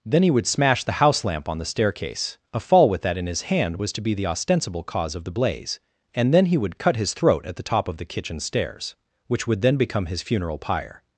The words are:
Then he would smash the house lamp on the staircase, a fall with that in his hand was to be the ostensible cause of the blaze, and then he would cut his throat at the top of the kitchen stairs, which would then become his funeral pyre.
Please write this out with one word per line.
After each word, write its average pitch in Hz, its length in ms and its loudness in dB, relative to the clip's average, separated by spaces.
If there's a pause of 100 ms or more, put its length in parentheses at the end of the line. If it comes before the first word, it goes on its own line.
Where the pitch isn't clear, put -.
Then 143 180 4
he 185 80 6
would 120 160 2
smash 135 360 2
the - 100 -4
house 147 300 4
lamp 80 240 -4
on 80 120 -4
the 82 60 -6
staircase, - 720 -4 (160)
a 117 60 -4
fall 170 300 6
with 92 140 0
that 90 140 0
in 90 100 -4
his 85 160 -6
hand 104 340 -2
was 104 180 -4
to - 80 -8
be 107 140 -2
the 95 120 -2
ostensible 87 560 -2
cause 82 320 -4
of 85 100 -8
the 92 60 -6
blaze, 87 500 -4 (340)
and 123 180 2
then 180 140 6
he 175 100 2
would 98 220 -2
cut 131 180 2
his 107 160 -2
throat 110 320 2
at 92 120 -10
the - 80 -10
top 104 240 0
of 85 80 -6
the 87 80 -10
kitchen 87 340 -8
stairs, - 560 -6 (320)
which 120 200 -2
would 110 140 0
then 131 160 4
become 107 300 0
his 85 160 -6
funeral 85 360 -2
pyre. 73 440 -6 (160)